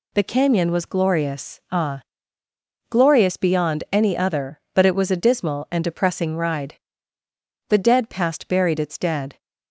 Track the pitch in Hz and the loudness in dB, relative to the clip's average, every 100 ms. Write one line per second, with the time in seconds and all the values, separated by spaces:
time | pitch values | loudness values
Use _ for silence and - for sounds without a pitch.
0 | _ 208 196 247 277 220 170 170 165 185 | _ -4 -2 0 2 2 2 -2 -4 -2
1 | 190 170 143 139 - - _ 180 151 139 | 0 0 -2 -6 -12 -20 _ -4 -4 -8
2 | _ _ _ _ _ _ _ _ _ 233 | _ _ _ _ _ _ _ _ _ 4
3 | 269 285 185 - 185 180 170 151 - 202 | 6 6 2 2 0 2 0 -2 -2 0
4 | 214 180 185 160 135 - _ - 185 180 | 0 0 -2 -2 -6 -12 _ 2 2 2
5 | 190 180 226 254 160 143 - 175 165 - | 0 2 2 2 -2 -6 -4 -4 -4 -2
6 | 185 - 160 160 170 156 143 - _ _ | -2 -2 -6 -4 -4 -4 -8 -12 _ _
7 | _ _ _ _ _ _ _ 214 220 254 | _ _ _ _ _ _ _ 2 4 2
8 | 233 - 170 - - 185 180 151 151 - | 0 -4 -4 -4 -2 0 0 -2 -4 -4
9 | 175 156 139 - _ _ _ | -4 -4 -6 -14 _ _ _